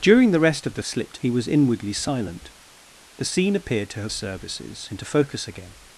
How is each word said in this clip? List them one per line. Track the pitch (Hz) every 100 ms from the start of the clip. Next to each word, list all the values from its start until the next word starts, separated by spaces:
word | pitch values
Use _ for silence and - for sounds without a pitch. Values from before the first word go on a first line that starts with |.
During | - 240 247
the | 170
rest | 160 147
of | 131
the | -
slipped | - 123 107 -
he | 127
was | 123 117
inwardly | 151 135 113 101
silent. | 101 - 131 92 87 - - - - - - - -
The |
scene | 135 - 196
appeared | 196 - 110 101
to | 107
have | 107
services | - 98 92 104 - 113 110 -
into | 101
focus | - 151 143 117 -
again. | 95 92 - -